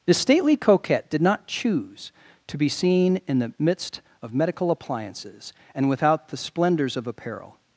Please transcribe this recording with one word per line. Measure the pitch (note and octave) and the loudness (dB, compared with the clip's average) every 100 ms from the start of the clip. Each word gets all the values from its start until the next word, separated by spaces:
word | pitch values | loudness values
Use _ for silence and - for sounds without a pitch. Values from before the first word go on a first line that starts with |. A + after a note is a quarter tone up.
This | - F3 | 2 2
stately | - D4+ D4 D4+ | 4 2 4 2
coquette | - F#3+ - B2+ - | 4 2 2 -2 -2
did | D3+ | 0
not | F3 G#3+ | 2 0
choose | - - A#3 E3 F#2+ - - _ - _ - | -6 -6 -2 -2 -4 -16 -20 _ -20 _ -14
to | C#3+ | -2
be | D3 | -2
seen | - F#3 F#3 F#3 F#3 - | 0 2 4 4 0 0
in | C3 | -2
the | A2+ - | -2 -2
midst | D#3 F#3 - - _ _ | -2 -2 -8 -14 _ _
of | A#2 | -6
medical | B2 E3 - F3 | -2 -2 -2 -2
appliances | E3 - A#2+ G#2 - G2+ G#2+ - _ - | -2 -4 -8 -8 -14 -18 -18 -20 _ -14
and | - C3+ | -2 -2
without | C3+ D3+ D#3 - | 2 2 2 -2
the | C3+ | -12
splendors | - - F3 E3+ C3 B2+ | -10 0 2 2 0 -4
of | A#2 | -8
apparel. | A2+ A#2 G2+ F#2+ _ _ | -10 -12 -12 -14 _ _